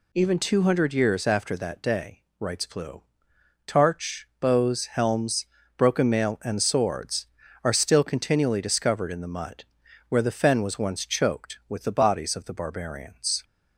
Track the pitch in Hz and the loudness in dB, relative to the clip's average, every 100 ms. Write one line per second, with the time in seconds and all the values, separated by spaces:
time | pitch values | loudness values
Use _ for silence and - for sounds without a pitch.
0 | _ 180 185 180 - 202 185 180 156 135 | _ 0 2 0 2 2 4 2 2 4
1 | 120 95 - 104 - 90 90 87 123 107 | 2 2 2 0 0 -8 -6 -6 -2 -2
2 | 78 - _ _ 98 87 - 98 80 - | -4 -18 _ _ -8 -6 -8 -8 -10 -14
3 | _ _ _ _ _ _ - 147 151 165 | _ _ _ _ _ _ -2 2 2 2
4 | - - - _ 131 123 123 123 - - | -10 -12 -16 _ 2 2 2 -2 -6 -2
5 | 113 113 113 - - _ _ - 123 - | 0 0 -2 -6 -8 _ _ 2 2 4
6 | 127 113 110 110 120 107 - 139 107 65 | 2 2 0 -2 -4 -2 0 2 0 -2
7 | - - - _ - - - - - 156 | -8 -10 -10 _ -20 -4 -2 0 4 4
8 | - 131 - 151 139 107 104 - 127 107 | 4 -4 0 2 2 0 -2 0 0 0
9 | 87 87 87 87 82 - - _ _ - | -4 -6 -6 -6 -8 -12 -20 _ _ -20
10 | _ 123 117 - 147 127 101 - 101 92 | _ 0 0 2 4 4 0 -2 -4 -4
11 | - - 120 76 - - _ 101 - 101 | -6 0 0 -2 -12 -20 _ -6 -4 2
12 | 110 92 80 92 - 90 82 90 82 71 | 2 2 -4 -8 -8 -8 -8 -8 -10 -10
13 | 69 - - - _ _ _ | -14 -10 -6 -6 _ _ _